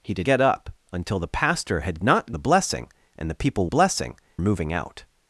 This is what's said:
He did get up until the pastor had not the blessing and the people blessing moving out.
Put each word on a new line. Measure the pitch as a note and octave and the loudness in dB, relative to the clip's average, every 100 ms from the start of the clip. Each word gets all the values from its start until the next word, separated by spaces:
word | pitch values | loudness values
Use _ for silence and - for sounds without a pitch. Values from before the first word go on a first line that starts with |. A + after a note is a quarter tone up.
He | - | -4
did | F#2+ | -2
get | F#2 C3 | 2 4
up | C3 - - - _ | 4 2 -6 -16 _
until | F2+ F2 G2 | -8 -2 -2
the | E2 | -2
pastor | - D3+ E3+ - E2+ | 0 0 -2 -2 -2
had | E2 E2 | -2 -2
not | G2+ G3 - | 2 2 0
the | E2 | -4
blessing | A2+ F#3 - B1 - _ _ - | 2 2 2 -6 -8 _ _ -8
and | D#2+ | -6
the | |
people | - C#3 G#2 F2 | -2 -2 0 0
blessing | C3+ F#3 - B1 - _ - | 4 2 2 -6 -10 _ 0
moving | F#2+ F#2+ D#2 | 0 2 0
out. | E2+ - - - _ | -4 -6 -14 -20 _